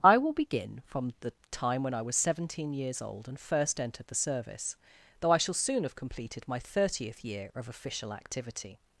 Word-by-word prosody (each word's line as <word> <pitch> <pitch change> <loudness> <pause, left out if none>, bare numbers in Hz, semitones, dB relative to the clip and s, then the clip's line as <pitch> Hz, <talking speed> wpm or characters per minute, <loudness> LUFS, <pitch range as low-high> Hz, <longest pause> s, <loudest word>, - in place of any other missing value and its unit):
I 195 +4 +14
will 310 +5 +3
begin 295 - -1
from 125 -3 -3
the 120 - -4 0.2
time 125 +2 +1
when 130 -1 0
I 115 - -1
was 120 +2 -1
seventeen 165 -3 +2
years 130 -3 -3
old 110 0 -8
and 135 +2 -9
first 150 -2 +2
entered 125 +1 -5
the - - -10
service 130 -6 0 0.5
though 170 - +6
I 170 - +11
shall 185 +3 +3
soon 255 +6 +3
have 130 - -4
completed 125 -3 -9
my 125 -2 -2
thirtieth 135 - 0
year 100 -4 -6
of 125 -1 -7
official 110 -2 -5
activity. 110 -1 -7
130 Hz, 195 wpm, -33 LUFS, 120-165 Hz, 0.5 s, I